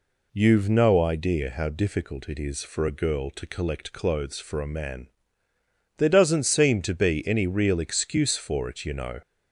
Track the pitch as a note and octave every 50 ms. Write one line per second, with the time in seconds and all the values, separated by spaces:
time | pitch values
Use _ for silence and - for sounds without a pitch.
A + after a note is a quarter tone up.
0 | _ _ _ _ _ _ _ G2+ G#2 A2 A2+ G#2+ F#2+ G2+ A2 A#2 A#2 A2+ G2 F2
1 | E2 E2 E2 D#2 E2 F#2 F2+ D#2 C#2 B1+ - E2+ D#2+ D#2 D2+ D2+ G2+ G2+ - -
2 | - - D2 C2+ - - D2 D2 D2 C#2+ C#2 - - - - - D#2 D#2 C#2+ -
3 | E2+ D#2+ D2+ C#2 C2+ C#2 - - - - - - F2+ E2 D2+ - - - - -
4 | - F#2 D#2+ D2+ C#2+ C#2+ - - - - - D2+ D2 D2 D#2 D#2 D2+ C#2 C2 B1+
5 | B1 _ _ _ _ _ _ _ _ _ _ _ _ _ _ _ _ _ _ -
6 | D#3 D#3 E3+ G3 F#3 D3 E3 D#3 B2+ - - - D3+ C#3+ A#2+ G2+ F2+ - F2+ E2
7 | G2+ F2+ D#2+ D2+ - F2+ A2 A2+ G2 F2+ F#2 G#2 G#2 G2 F#2 E2+ D#2 - - -
8 | - - - D#3 D3 C3+ - - - - D#2 C#2 B1 B1 C2+ - - D#2+ C#2 C2+
9 | B1+ B1 A#1+ B1 _ _ _ _ _ _